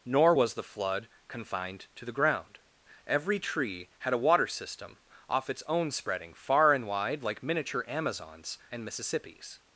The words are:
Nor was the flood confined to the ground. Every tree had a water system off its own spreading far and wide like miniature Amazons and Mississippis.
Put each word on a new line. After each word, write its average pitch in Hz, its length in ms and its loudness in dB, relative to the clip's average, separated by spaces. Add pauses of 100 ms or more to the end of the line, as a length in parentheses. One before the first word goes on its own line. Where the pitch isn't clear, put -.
Nor 151 300 6
was 120 200 6
the 110 100 -6
flood 101 460 -2 (180)
confined 95 680 -6
to 117 100 -14
the 117 80 -8
ground. 135 460 0 (460)
Every 165 340 0
tree 98 500 -4 (100)
had 127 140 0
a 123 40 2
water 143 300 4
system - 500 -10 (300)
off 135 220 -2
its - 180 -6
own 160 240 0
spreading 85 420 -4
far 147 400 6
and 120 140 0
wide 107 340 -2
like 107 220 -4
miniature 143 440 -4
Amazons 90 680 -6 (140)
and 117 160 -8
Mississippis. - 720 -6 (160)